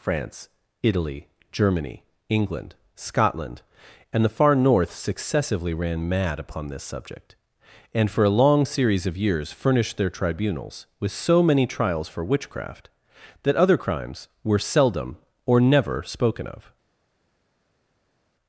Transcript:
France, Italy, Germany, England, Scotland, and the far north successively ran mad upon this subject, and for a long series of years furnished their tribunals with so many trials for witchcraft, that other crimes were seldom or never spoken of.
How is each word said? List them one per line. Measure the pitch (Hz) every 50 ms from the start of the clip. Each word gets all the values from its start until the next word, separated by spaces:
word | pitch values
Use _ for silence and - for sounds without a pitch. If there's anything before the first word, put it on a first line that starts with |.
France, | _ 104 85 76 64 55 - - - _ _ _ _ _ _ _
Italy, | - 113 95 90 82 76 69 73 - _ _ _ _ _
Germany, | - - 107 98 92 82 73 64 52 - _ _ _ _ _
England, | _ 110 107 104 95 87 65 50 - - _ _ _ _
Scotland, | - - - - 135 113 101 - 82 76 62 60 - _ _ _ _ - - - _ _ _
and | - 113 113
the | 110 -
far | - 151 147 143
north | 131 127 135 123 95 85 -
successively | - - - - 98 - - - - 151 139 - 113 90 85 87 82
ran | 80 87 85 82 82 82 85
mad | 92 95 95 85 76 71
upon | - - - 80 76 71
this | 69 64 -
subject, | - - 64 - - - - _ _ - _ _ _ _ _ _ - - - _ _ -
and | 113 110 104
for | - - 107
a | 101 101
long | 113 131 143 147 147 143
series | - - - 127 113 101 92 82
of | 95 82
years | 92 104 104 90 78 76 -
furnished | - - - 135 131 123 110 - -
their | - 101 92
tribunals | - - 95 87 82 80 104 107 87 67 55 50 - - - _ _ _
with | 104 101
so | - - - - 170 175 175
many | 165 147 139 127
trials | 123 - - 120 98 85 78 85 -
for | - 87 85
witchcraft, | 92 135 139 - - - - 50 - - - _ - _ _ _ _ _ - - - _ _ -
that | 139 -
other | - 180 185 180
crimes | - - - 85 69 62 62 67 - - _ _ _ _
were | 107 104
seldom | 101 - - - 156 139 123 92 80 62 64 - - _ _ _ _ _
or | - 123 123
never | 123 127 143 143 - 69 64 67
spoken | - - - - 127 113 - - -
of. | - - - - - _ _ _ _ _ _ _ _ _ _ _ _ _ _ _ _ _ _ _ _ _ _ _ _ _ _ _ _ _ _ _ _ _ _ _